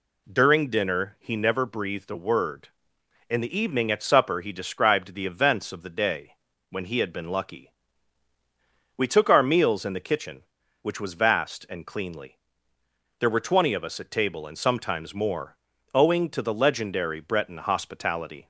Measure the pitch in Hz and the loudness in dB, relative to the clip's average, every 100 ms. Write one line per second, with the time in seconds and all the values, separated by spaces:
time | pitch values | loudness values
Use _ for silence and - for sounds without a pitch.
0 | _ _ - 98 135 156 143 110 95 90 | _ _ -4 4 6 6 4 0 2 0
1 | 98 _ - 113 110 117 123 110 98 101 | -2 _ -6 0 2 2 -2 -4 -6 -6
2 | - 92 90 113 85 71 - _ _ _ | -8 -8 0 0 0 -6 -18 _ _ _
3 | _ _ _ 120 117 196 220 131 113 107 | _ _ _ -2 -2 -4 -2 -2 -2 -2
4 | - 139 - 90 92 92 92 - 113 98 | 4 4 4 -6 -6 -10 -10 2 4 4
5 | 92 92 95 87 143 113 - 90 90 85 | 0 -6 -6 0 2 2 -4 -12 -10 -2
6 | 104 78 - _ _ _ _ 95 92 120 | -2 -2 -10 _ _ _ _ -10 -4 -2
7 | 98 85 82 95 - 69 65 _ _ _ | -2 -4 -4 -4 -4 -14 -20 _ _ _
8 | _ _ _ _ _ _ _ _ _ - | _ _ _ _ _ _ _ _ _ -4
9 | 127 214 214 165 131 170 143 101 104 92 | 4 4 8 6 6 4 4 0 -4 -6
10 | - 151 - 67 _ _ _ _ 107 - | -2 -4 -4 -14 _ _ _ _ -8 -6
11 | 98 85 113 92 80 - - 90 80 107 | -8 2 2 2 -2 -12 -14 -14 -10 -8
12 | 92 78 67 _ _ _ _ _ _ _ | -8 -10 -16 _ _ _ _ _ _ _
13 | _ _ 120 113 - 185 160 95 82 - | _ _ 0 0 2 2 4 0 -6 -10
14 | 95 113 101 80 76 80 - 95 - 82 | -6 -2 -2 -4 -10 -2 0 0 -4 -6
15 | 80 101 107 85 69 _ _ _ _ 131 | -6 -4 -2 -2 -8 _ _ _ _ 2
16 | 160 175 165 - 113 107 139 139 107 92 | 4 4 0 -2 -4 2 2 2 -4 -2
17 | 85 78 78 107 - 82 101 92 - 80 | -4 -6 -2 -2 -2 -6 -2 -2 -2 -6
18 | 92 85 78 73 | -4 -4 -6 -12